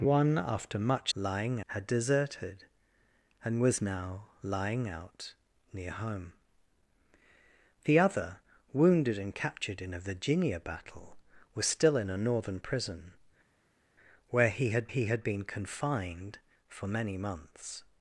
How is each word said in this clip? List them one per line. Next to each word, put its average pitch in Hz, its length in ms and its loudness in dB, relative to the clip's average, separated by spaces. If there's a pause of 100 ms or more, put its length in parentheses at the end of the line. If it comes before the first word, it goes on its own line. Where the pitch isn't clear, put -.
One, 147 380 6
after 117 400 -2
much 123 340 0
lying, 101 540 -2
had 101 180 -6
deserted, 123 760 0 (800)
and 117 180 0
was 123 200 4
now 95 480 -4 (120)
"lying 101 460 -2
out" 85 460 -12 (400)
near 90 160 -6
home. 98 420 -6 (1500)
The 151 160 8
other, 95 400 2 (320)
wounded 143 460 6
and 98 180 -6
captured - 460 -6
in 92 100 -8
a 87 80 -8
Virginia 98 580 0
battle, - 600 -12 (360)
was 107 120 -2
still 156 320 4
in 98 120 0
a 92 60 -2
Northern 104 460 0
prison, 90 500 -6 (1160)
where 120 220 6
he 127 180 0
had 113 180 0
he 127 180 0
had 113 180 0
been 101 220 -2
confined 98 960 -4 (280)
for - 200 -8
many 104 300 -2
months. 92 680 -8 (180)